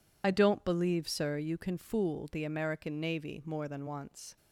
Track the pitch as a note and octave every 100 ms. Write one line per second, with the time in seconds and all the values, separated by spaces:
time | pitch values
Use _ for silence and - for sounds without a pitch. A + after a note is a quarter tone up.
0 | _ _ G3 F#3+ G3+ G#3 - E3+ F3+ E3+
1 | D#3 - D3 D3 D#3 E3 F#3+ F3 - A3+
2 | F#3 D3 D3 D#3 D3+ D#3 D#3 D#3 D#3+ D3+
3 | E3 E3 D3+ - D3+ D#3 D3 C#3+ C#3+ C#3+
4 | C#3 - - - _